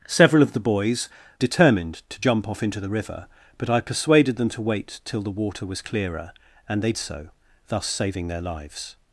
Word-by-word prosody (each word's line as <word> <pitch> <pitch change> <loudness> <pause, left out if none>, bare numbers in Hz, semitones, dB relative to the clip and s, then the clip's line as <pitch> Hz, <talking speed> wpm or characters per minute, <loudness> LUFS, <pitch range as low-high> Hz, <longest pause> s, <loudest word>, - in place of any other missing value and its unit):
Several 155 -3 +8
of - - 0
the 130 - -1
boys 110 +1 0 0.3
determined 120 - +4
to - - -12
jump 115 -5 +1
off 105 0 -7
into 105 -1 -2
the 100 0 -7
river, 105 -2 -6 0.3
but 120 - -5
I 120 0 +4
persuaded 150 0 +4
them 120 -1 0
to 110 - -8
wait 110 -3 -4
till 110 - -5
the 105 - -5
water 105 -1 -5
was 95 0 -7
clearer 95 -8 -5 0.4
and 105 0 -2
they 115 +2 0
so, - - -7 0.4
thus - - -4
saving 95 -3 -3
their 85 0 -6
lives. 80 -4 -9
105 Hz, 190 wpm, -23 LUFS, 95-120 Hz, 0.4 s, Several